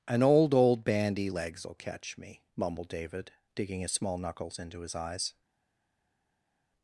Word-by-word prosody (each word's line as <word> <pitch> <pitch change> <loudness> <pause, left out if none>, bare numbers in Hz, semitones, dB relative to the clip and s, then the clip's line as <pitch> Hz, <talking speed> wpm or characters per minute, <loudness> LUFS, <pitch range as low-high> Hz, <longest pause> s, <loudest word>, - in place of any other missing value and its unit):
"An' 120 0 +3
old 150 +2 +8
old 125 -3 +6
Bandy 100 -2 +1
Legs'll 85 -1 -6
catch - - -10
me," - - -18
mumbled 85 0 -5
David, 90 +3 -9 0.2
digging 95 -3 -5
his 90 -1 -3
small 95 -4 0
knuckles 85 -1 -8
into 85 0 -12
his 85 -1 -8
eyes. 85 +3 -4
95 Hz, 140 wpm, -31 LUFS, 85-105 Hz, 0.2 s, old